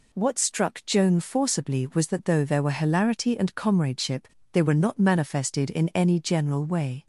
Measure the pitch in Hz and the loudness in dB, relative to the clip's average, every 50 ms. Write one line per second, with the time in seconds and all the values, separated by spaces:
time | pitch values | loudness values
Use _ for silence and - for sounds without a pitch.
0 | _ _ _ 185 202 269 277 - - - - - 196 165 _ - _ - - 202 | _ _ _ -2 -2 -2 -2 -2 -4 -4 0 -2 -2 -2 _ -8 _ 0 2 4
1 | 190 190 180 170 - - - 262 277 262 - - 147 - 135 131 127 139 - 165 | 4 4 4 2 0 -2 -2 -2 0 0 -2 -4 -4 -2 -2 -2 -4 -2 -2 -2
2 | 156 - 190 180 - - 170 156 143 143 151 143 143 147 143 143 156 156 160 180 | -2 0 -4 -4 0 0 0 0 2 0 0 0 0 -2 -2 0 0 0 2 2
3 | 208 233 226 - - 240 233 - 196 180 - - - 220 202 180 156 135 127 - | 2 0 -2 -2 -2 -4 -2 0 -2 -4 -4 -2 0 2 2 2 2 0 -2 -4
4 | - - 131 127 _ - _ _ - _ - 175 160 151 147 151 170 226 - - | -4 -4 -6 -6 _ -14 _ _ -20 _ 0 2 2 4 4 4 2 2 2 2
5 | 196 190 185 170 147 - - 143 131 - - 147 139 135 - 165 160 165 _ 185 | 2 4 4 2 0 -2 -4 -4 -4 -4 -2 -2 -4 -2 0 -2 -2 0 _ 0
6 | 180 175 175 170 - - 175 160 147 143 143 143 151 156 180 170 147 131 127 139 | 2 2 2 0 0 0 0 0 0 0 -2 -2 -2 -2 -2 -2 -2 -4 -6 -8
7 | _ | _